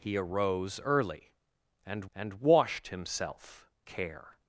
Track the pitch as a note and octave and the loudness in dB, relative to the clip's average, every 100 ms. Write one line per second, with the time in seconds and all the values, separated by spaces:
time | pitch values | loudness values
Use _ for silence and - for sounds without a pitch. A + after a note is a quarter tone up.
0 | G#2 G2+ F2 G2 G2+ F#2 F#2+ - C3+ C#3+ | 0 0 0 2 2 2 -2 -6 2 2
1 | G2+ D2+ - _ _ _ _ _ - G#2 | 2 -4 -14 _ _ _ _ _ -8 -8
2 | G2 F#2+ G#2+ G2 C#3 D#3+ A#2 - - F#2 | -8 -8 -8 0 6 8 6 -4 -8 -8
3 | F2 - E2+ - - - - _ - - | -6 -4 -4 -6 -16 -20 -20 _ -12 -6
4 | F2 D2+ - - | -6 -6 -18 -20